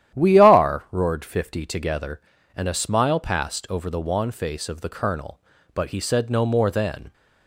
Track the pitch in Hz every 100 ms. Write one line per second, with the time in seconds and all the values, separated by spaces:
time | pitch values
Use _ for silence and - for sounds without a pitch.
0 | _ 123 185 190 208 139 73 73 - 92
1 | 87 82 - 92 - 85 76 90 80 76
2 | 71 76 _ _ _ - 90 85 - 107
3 | 131 156 - 87 73 - - 92 87 85
4 | 82 95 113 - 82 76 - 80 98 -
5 | 104 80 69 - _ _ _ - 87 98
6 | - 120 117 117 117 117 107 107 104 -
7 | - _ _ _